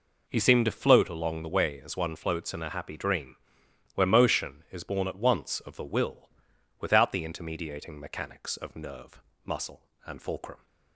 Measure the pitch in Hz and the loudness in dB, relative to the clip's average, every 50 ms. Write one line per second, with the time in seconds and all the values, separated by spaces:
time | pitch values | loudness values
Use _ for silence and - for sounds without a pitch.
0 | _ _ _ _ _ _ - 98 - - 127 123 117 110 - - - 135 131 113 | _ _ _ _ _ _ -2 2 4 6 6 6 4 0 -2 0 6 8 8 8
1 | 92 - 87 82 82 82 82 80 80 80 85 98 87 78 71 69 67 78 - 95 | 8 2 -2 -2 -2 -2 -2 -2 -6 0 2 2 2 2 -2 -6 -12 -10 -4 -2
2 | 87 82 80 - - 98 87 85 82 - - 85 82 78 - 92 - - 80 78 | -2 -2 -4 -2 -2 -2 -2 -2 -4 -6 -6 -6 -6 -6 -6 -8 -8 -8 -10 -4
3 | - 98 95 82 67 - - _ _ _ _ _ _ _ _ _ _ _ _ - | -2 0 0 0 -2 -10 -20 _ _ _ _ _ _ _ _ _ _ _ _ 2
4 | 95 92 104 120 127 117 - - - 71 69 73 - _ - 90 - - 101 98 | 4 6 8 6 6 6 4 0 -2 -6 -12 -16 -18 _ -12 -12 -6 -4 -2 -2
5 | 95 95 90 98 107 127 120 - - - - - - - - - 78 71 87 120 | -2 -2 -4 2 2 2 2 2 -2 -8 -10 -10 -10 -12 -10 -10 -8 -4 -2 -2
6 | 123 - - - - _ _ _ _ _ _ _ _ _ _ _ - - 107 107 | -2 -2 -4 -12 -20 _ _ _ _ _ _ _ _ _ _ _ -2 4 4 4
7 | 117 - - 92 80 80 80 - 85 80 80 78 85 76 73 73 - - 76 76 | 4 4 0 -6 -4 -6 -8 -8 -8 -8 -6 -6 -6 -6 -8 -8 -10 -10 -12 -12
8 | 73 - - - 80 67 - - - - - - - 73 - 82 78 71 67 64 | -12 -10 -8 -8 -8 -8 -10 -14 -10 -10 -8 -8 -10 -12 -10 -10 -10 -10 -10 -12
9 | - - - - _ _ _ _ _ - 82 73 - - 73 - _ _ _ _ | -14 -18 -20 -20 _ _ _ _ _ -6 -6 -6 -6 -10 -12 -18 _ _ _ _
10 | _ - 76 - - - 82 73 - - - _ _ _ _ _ _ _ _ | _ -12 -12 -8 -6 -6 -6 -6 -8 -12 -14 _ _ _ _ _ _ _ _